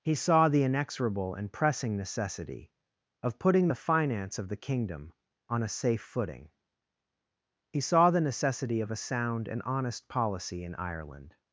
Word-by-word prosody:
He 155 -1 +2
saw 160 +1 +6
the 145 -1 +5
inexorable 120 -9 -1
and 100 +1 -7
pressing 135 -8 +1
necessity 100 -2 -6 0.5
of 125 -1 -3
putting 185 -1 +5
the 170 - +2
finance 135 - 0
of 100 - -5
the 105 - -6
kingdom 95 - -5 0.4
on 120 0 0
a 110 - -1
safe 115 +1 0
footing. - - -6 1.2
He 145 - 0
saw 170 +5 +7
the 175 0 +3
necessity 130 -4 0
of 110 0 -3
a 110 - -4
sound 115 -3 -2
and 115 +1 -4
honest 130 -2 -3
policy 95 -7 -3
in 85 0 -9
Ireland. 80 -4 -9
120 Hz, 155 wpm, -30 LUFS, 100-140 Hz, 1.2 s, saw